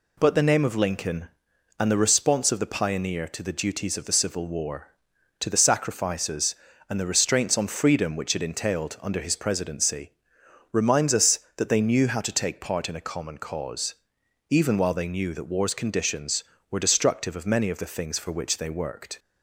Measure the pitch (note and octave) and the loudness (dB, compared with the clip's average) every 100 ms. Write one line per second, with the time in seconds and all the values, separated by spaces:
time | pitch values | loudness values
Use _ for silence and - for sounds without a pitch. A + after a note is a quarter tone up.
0 | _ _ D3+ D#3 D3 D3+ C#3 A2 G2+ F#2+ | _ _ 4 6 4 4 2 2 0 0
1 | F#2+ E2+ E2 _ _ _ _ - G#2+ G#2 | -4 -6 -8 _ _ _ _ -2 2 4
2 | G#2+ - - C#3+ - G#2+ G2+ - G2+ F#2+ | 4 4 4 2 2 0 -4 -2 -2 0
3 | F#2+ F2 E2 - F#2+ E2 G2+ F#2 G2 F2 | -2 -4 -6 -8 -8 -2 -2 -2 -4 -6
4 | - - F2+ F2 E2+ E2+ D2+ C#2+ - _ | 0 0 0 -4 -6 -4 -6 -8 -12 _
5 | _ _ _ _ - G2 - A2+ - - | _ _ _ _ -2 4 4 4 -2 -4
6 | F#2 E2 - D2+ - - - _ _ G2+ | -4 -2 -4 -2 -4 -4 -20 _ _ -4
7 | F2+ F2+ - B2+ B2 - G2+ - D3 C#3+ | 0 0 4 2 2 0 0 2 4 6
8 | F2 D#2 D2 F2 E2 E2 G#2+ F2+ D#2 - | 2 -2 -4 -2 -2 -2 -2 -2 -4 -6
9 | G2+ F#2 D#2+ - G#2+ F#2 E2 C#2+ - D2 | -4 -4 -4 -4 -2 -2 -4 -2 -2 -2
10 | C#2+ _ _ _ _ - _ A2+ A2 C#3 | -12 _ _ _ _ -20 _ 2 4 4
11 | D3+ A#2+ - - _ - A2+ A2 A2 B2 | 4 4 4 2 _ -6 2 2 4 4
12 | B2+ A#2 G#2 - F#2 - - F2+ E2 E2 | 4 0 -2 -2 -4 -6 -4 -4 -2 -8
13 | - F2 D#2+ D2+ - D#2+ C2+ A#1+ - - | -8 -8 -10 -12 -8 -6 -6 -6 -8 -8
14 | _ _ _ _ _ D3 C#3+ G2+ F#2 F2 | _ _ _ _ _ 2 4 4 2 0
15 | F2 F#2 F#2 D#2+ C#2 F#2 G2 - A#2 G2 | -2 -2 -4 -4 -4 0 0 -2 -2 -2
16 | - D#2 C#2+ - - _ _ G2 A#2+ - | -2 -6 -4 -6 -6 _ _ -2 2 4
17 | C3 - - E2+ F#2 A2+ G2+ E2+ E2+ - | 2 0 -6 -6 0 0 0 -4 -6 -8
18 | D#2+ - - E2 D2 - D#2+ E2 D#2 A1+ | -6 -6 -6 -6 -4 -4 -4 -4 -6 -8
19 | - - _ _ | -16 -18 _ _